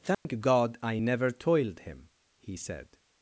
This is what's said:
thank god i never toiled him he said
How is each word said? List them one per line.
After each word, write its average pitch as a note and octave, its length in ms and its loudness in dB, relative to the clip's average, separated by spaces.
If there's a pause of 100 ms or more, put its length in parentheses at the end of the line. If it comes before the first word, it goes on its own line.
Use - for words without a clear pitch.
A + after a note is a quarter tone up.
thank - 360 -4
god A#2+ 420 4
i A2+ 180 -2
never B2 320 2
toiled B2+ 500 0
him D2 300 -16 (280)
he F#2+ 180 -12
said - 440 -12 (240)